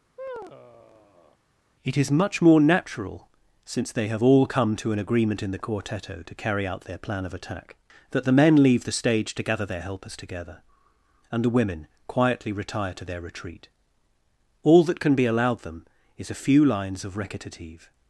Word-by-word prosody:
"It 130 +2 -5
is 140 0 +1
much 180 +5 +1
more 160 -2 +8
natural, 145 - 0 0.4
since - - -6
they 105 - -3
have 110 +1 -5
all 135 +1 +6
come 120 -5 0
to 115 - -5
an 105 - -2
agreement 110 0 -1
in 95 -2 -6
the 95 - -9
quartetto 110 -3 -8
to - - -18
carry 100 -3 -3
out 95 0 -8
their - - -12
plan 95 -1 -7
of 90 - -11
attack - - -14 0.3
that - - -3
the 130 - +1
men 145 +1 +7
leave 125 -3 +4
the 110 - -7
stage 110 -3 -1
to - - -6
gather 110 -2 -3
their 85 -1 -8
helpers 95 0 -12
together, 85 -3 -14 0.7
and 115 0 -3
the 120 0 +1
women 90 -10 -1 0.2
quietly 125 -3 -1
retire 100 -2 -7
to 95 - -14
their 90 -1 -10
retreat. 85 - -15 1.0
All 170 +3 +8
that 180 +1 -3
can 145 -3 +2
be 130 -2 +2
allowed 120 -1 0
them 85 0 -15 0.3
is - - -13
a - - -10
few 145 +2 +5
lines 100 -7 -1
of 100 0 -11
recitative." 85 -5 -12
110 Hz, 180 wpm, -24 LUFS, 95-130 Hz, 1.0 s, more